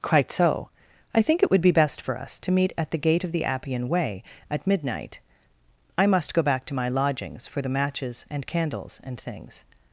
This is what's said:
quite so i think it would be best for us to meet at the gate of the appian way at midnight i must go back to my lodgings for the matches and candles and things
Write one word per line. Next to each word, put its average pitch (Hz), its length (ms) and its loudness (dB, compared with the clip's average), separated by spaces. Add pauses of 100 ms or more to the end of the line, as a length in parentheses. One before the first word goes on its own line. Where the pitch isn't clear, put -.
quite - 300 4
so - 380 2 (440)
i 220 80 4
think 320 220 4
it - 80 2
would 180 100 4
be 180 100 6
best 156 300 2
for 123 160 -4
us - 220 -6
to - 120 -2
meet 185 260 2
at 156 140 -4
the 160 60 -2
gate 160 260 2
of 170 80 -4
the 160 120 0
appian 123 460 -2
way 131 340 -2 (260)
at - 160 -4
midnight 135 540 -2 (760)
i 196 100 4
must 185 260 2
go 170 80 2
back 139 240 0
to - 80 -6
my 123 160 -2
lodgings 131 580 -2
for - 140 -6
the 131 80 -4
matches 135 600 -4
and 143 180 -6
candles 156 560 -4
and 127 160 -8
things - 460 -12 (280)